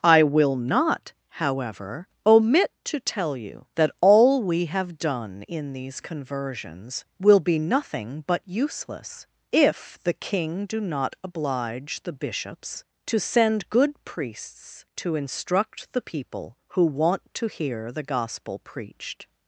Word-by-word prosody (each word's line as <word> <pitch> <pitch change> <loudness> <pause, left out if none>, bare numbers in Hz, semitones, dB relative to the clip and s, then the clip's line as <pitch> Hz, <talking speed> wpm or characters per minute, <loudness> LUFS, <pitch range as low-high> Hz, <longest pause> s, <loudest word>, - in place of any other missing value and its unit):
I 160 -2 +9
will 145 -2 +4
not, 125 -1 0 0.2
however, 135 - -4 0.2
omit 225 - +7
to 295 - -2
tell 175 - -2
you 110 -5 -12
that 155 -2 +3
all 230 +8 +8
we 175 -4 0
have 180 0 -4
done 115 - -4
in 150 -5 -7
these 130 0 -8
conversions 130 - -7
will 200 0 +8
be 170 -3 +1
nothing 155 - -2
but 175 +4 -1
useless, 235 +11 -5 0.2
if - - +3
the - - +2
king 185 0 -3
do 220 +2 -4
not 150 -11 -3
oblige 135 -5 -4
the - - -5
bishops - - -7 0.2
to 225 - +1
send 220 -2 +2
good 285 +6 +3
priests - - -10
to 165 -3 -2
instruct 180 - -2
the 250 - -1
people 135 -5 -9 0.2
who 180 - +5
want 160 +5 +1
to 225 - -2
hear 120 - -5
the 150 +3 -6
gospel 125 -5 -5
preached. - - -11
160 Hz, 135 wpm, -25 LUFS, 135-200 Hz, 0.2 s, I